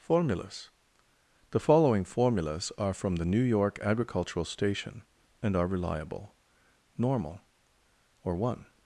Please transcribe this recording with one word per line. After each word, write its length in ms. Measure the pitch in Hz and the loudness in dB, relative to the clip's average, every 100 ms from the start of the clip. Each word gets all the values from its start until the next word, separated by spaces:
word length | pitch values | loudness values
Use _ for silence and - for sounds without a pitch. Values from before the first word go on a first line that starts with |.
Formulas 680 | - 165 160 87 95 - - _ _ _ _ _ _ _ _ | 2 2 2 -2 -6 -14 -18 _ _ _ _ _ _ _ _
The 80 | 113 | -2
following 460 | - 156 151 104 | 4 6 6 4
formulas 680 | 90 - 123 107 76 78 - - | 0 0 2 2 -2 -6 -8 -4
are 140 | 101 | -2
from 240 | 90 101 87 | -2 -2 0
the 80 | |
New 180 | 85 104 | 2 2
York 340 | 127 107 101 - | 2 2 2 0
Agricultural 640 | 104 110 117 92 87 87 | -2 0 0 -2 -2 -4
Station 580 | 80 - 104 101 - - - _ _ _ | -6 -2 -2 -2 -8 -14 -20 _ _ _
and 120 | 110 | 0
are 120 | 95 87 | 2 2
reliable: 680 | 92 87 80 78 - 101 _ _ _ _ _ _ - | 0 -2 -4 -6 -10 -12 _ _ _ _ _ _ -2
Normal, 440 | 123 131 76 92 _ _ _ _ _ _ _ _ | 0 0 -4 -10 _ _ _ _ _ _ _ _
or 120 | 92 | -4
one. 300 | 87 120 - - _ | -2 -2 -4 -12 _